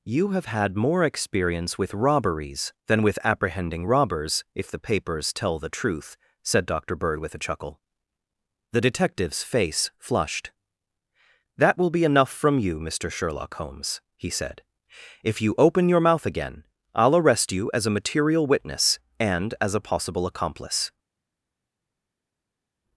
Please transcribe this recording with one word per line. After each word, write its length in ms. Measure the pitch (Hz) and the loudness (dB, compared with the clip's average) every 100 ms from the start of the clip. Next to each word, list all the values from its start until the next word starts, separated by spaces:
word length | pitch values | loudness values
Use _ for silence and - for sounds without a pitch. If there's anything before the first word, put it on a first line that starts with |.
"You 260 | - 131 202 | -2 -2 0
have 160 | 190 | -2
had 300 | 135 110 101 | -2 0 0
more 280 | 95 127 180 | 2 2 2
experience 720 | 156 - - 98 90 85 87 - | 0 -2 -4 0 0 0 -4 -4
with 160 | 95 | -4
robberies 800 | 101 131 147 104 78 71 69 - _ - | 0 2 2 2 -2 -6 -8 -10 _ 0
than 160 | 110 | 2
with 160 | 107 - | 2 2
apprehending 600 | 113 107 95 90 87 82 | -2 0 -2 -2 -4 -4
robbers 600 | 90 131 123 82 78 - - | 0 2 2 -2 -4 -6 -6
if 160 | - - | -10 -8
the 80 | 78 | -10
papers 540 | - 98 - 80 - | -2 -2 -2 -6 -6
tell 260 | - 101 80 | -4 -2 -2
the 100 | 78 | -6
truth," 480 | - 120 78 - - _ _ | -4 -2 -2 -8 -20 _ _
said 260 | - 107 90 | 0 0 0
Doctor 280 | 80 - | -4 -4
Bird 240 | 82 87 76 | -4 -2 -2
with 160 | 78 | -6
a 40 | 76 | -8
chuckle. 420 | - 76 73 73 _ _ _ _ _ _ _ _ _ | -8 -6 -8 -14 _ _ _ _ _ _ _ _ _
The 100 | 117 | 0
detective's 600 | 123 - 180 - 85 - | 0 0 -2 0 -4 -4
face 480 | - 127 85 - - _ | -2 0 0 -2 -6 _
flushed. 540 | - 107 78 - - _ _ _ _ _ _ _ _ _ _ - | -2 -2 0 -6 -10 _ _ _ _ _ _ _ _ _ _ 2
"That 200 | 160 - | 2 4
will 140 | 180 | 0
be 140 | 170 | 2
enough 260 | 160 139 131 | 4 4 4
from 300 | - 147 139 | 2 2 4
you, 180 | 98 78 | 2 -2
Mister 320 | 80 - 82 | -6 -6 -6
Sherlock 440 | - 87 71 - | -4 -4 -4 -8
Holmes," 460 | - 76 69 - - _ | -10 -10 -8 -8 -8 _
he 160 | _ 90 | _ -8
said. 320 | - - - _ _ _ - - - | -6 -8 -10 _ _ _ -20 -20 -4
"If 160 | 110 107 | -4 0
you 120 | 107 101 | 0 6
open 300 | 151 185 180 | 6 6 4
your 120 | 175 | 4
mouth 240 | 165 165 | 4 2
again, 400 | - 82 67 69 _ _ _ | 0 -4 -8 -10 _ _ _
I'll 220 | - 120 170 | 2 4 6
arrest 340 | 151 113 - | 6 4 0
you 180 | 92 107 | -2 -2
as 120 | 120 | 0
a 120 | 107 101 | 0 0
material 500 | - 156 151 160 143 | 0 0 2 2 2
witness 540 | 139 - 69 - - _ _ | 0 0 -2 0 0 _ _
and 340 | 110 87 104 - | 0 0 -2 -2
as 140 | 104 | -2
a 60 | 101 | -2
possible 460 | - 87 - 87 87 | -2 -2 -2 -2 -4
accomplice." 680 | - 85 71 - - - _ _ _ _ _ _ _ _ _ _ _ _ _ _ _ _ _ _ _ _ | -2 -6 -6 -8 -6 -6 _ _ _ _ _ _ _ _ _ _ _ _ _ _ _ _ _ _ _ _